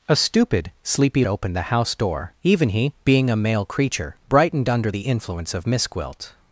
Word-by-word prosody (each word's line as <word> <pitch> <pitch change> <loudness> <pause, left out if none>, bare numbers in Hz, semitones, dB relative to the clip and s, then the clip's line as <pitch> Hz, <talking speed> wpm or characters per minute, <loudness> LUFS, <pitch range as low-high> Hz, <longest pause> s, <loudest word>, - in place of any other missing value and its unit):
A 155 - +6
stupid, 225 +10 +2
sleepy 140 -1 +2
opened 95 -2 -4
the 90 - -2
house 115 0 0
door. - - -4
Even 185 - +3
he, 120 +8 -1
being 135 -1 +4
a 115 - +1
male 110 -1 0
creature, 135 +4 -3
brightened 140 -2 +3
under 115 -3 0
the 100 -1 -4
influence 95 -9 -4
of 90 - -7
Miss 120 -1 +1
Gwilt. - - -10
120 Hz, 185 wpm, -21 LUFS, 105-140 Hz, -, A